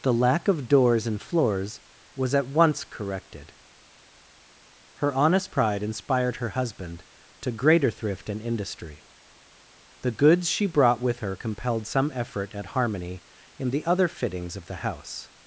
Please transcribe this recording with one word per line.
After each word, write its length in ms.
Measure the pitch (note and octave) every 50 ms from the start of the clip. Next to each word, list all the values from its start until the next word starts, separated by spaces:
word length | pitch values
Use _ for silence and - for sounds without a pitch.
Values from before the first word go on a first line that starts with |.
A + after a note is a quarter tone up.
| -
The 100 | C3+ A#2+
lack 340 | A#2 B2 B2 C#3 E3+ -
of 200 | G#3 F3+ D3+ C3
doors 380 | A2 C#3+ C3+ B2+ A#2+ A#2+ A2+ G#2+
and 160 | A2+ G#2+ G2+
floors 580 | - - E3+ E3+ C#3+ A2+ G2+ F#2+ G2 G#2 - - - - - - - - -
was 180 | C3+ C3 B2 C3
at 140 | C#3 C#3
once 360 | C3+ C#3 D#3 E3+ D#3 C#3+ - -
corrected. 680 | - - - G#2+ G2 F#2+ F#2 - - - D#2+ C#2+ - - - - - - - - - - - - - - - - - - - - - - - - - - - - - -
Her 180 | - D3 C#3+ C3
honest 400 | C3+ - D#3 F3+ F#3+ - -
pride 320 | - C#3 A#2+ G#2+ G#2 G2+
inspired 540 | G#2 G#2+ A2 - - - C3 B2+ B2+ B2+ A#2+
her 140 | - B2 A2
husband 520 | - C3 B2+ A#2 - - F#2 E2+ F2 E2+ - - - - - - - -
to 100 | - C3
greater 400 | A#2 A2 B2 D3+ E3 E3+ C#3+
thrift 400 | A#2+ - - - G#2 G2 - -
and 140 | - G2+ G#2+
industry. 640 | G#2+ A#2 A#2 G#2+ G2 - - - F2 D#2 D2 D2 - - - - - - - - - - - - - - - - - - - -
The 100 | - B2+
goods 380 | A2+ - C#3+ D3+ E3+ F3+ F3+ -
she 160 | - - G#3
brought 360 | F#3 D#3 D3+ C3 A#2+ B2 A2+
with 180 | B2 B2 A#2 -
her 180 | A2+ G2 F#2+
compelled 500 | - - A2+ G#2 - - B2+ A#2 A2+ G#2+
some 260 | - - C3+ C3+ D3+ -
effort 400 | B2+ A#2 - - G#2 G2 G2 -
at 120 | G2+ G2+
harmony 560 | - - C3 B2 A2+ G#2 F#2 F2 F2 F2+ F2+ - - - - - - -
in 120 | - C#3 B2+
the 160 | B2 D3+ D#3
other 220 | D#3+ F3+ F3 F#3
fittings 500 | D#3+ - - - G#2 F2+ F2+ F2 F2 E2+
of 80 | G2 F2
the 120 | - F#2
house. 520 | E2+ - A2 E2+ D2 - - - - - - - - -